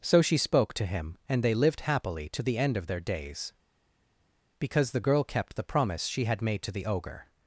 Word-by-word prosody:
So 170 -1 +7
she 160 0 +3
spoke 130 -5 +3
to 110 - -2
him, 85 -2 -6
and 130 -3 +1
they 120 -2 +4
lived 145 +7 +3
happily 95 - -2
to - - -4
the 125 -3 -1
end 135 0 +2
of 95 -5 -4
their 90 -2 -3
days, 80 -6 -6 1.1
because 140 -3 +1
the 125 - 0
girl 140 +3 +4
kept 115 - -4
the - - -3
promise - - 0
she 130 - -1
had 115 -1 -1
made 110 -2 -1
to - - -4
the 100 -2 -6
ogre. 95 -5 -5
115 Hz, 215 wpm, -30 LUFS, 95-135 Hz, 1.1 s, So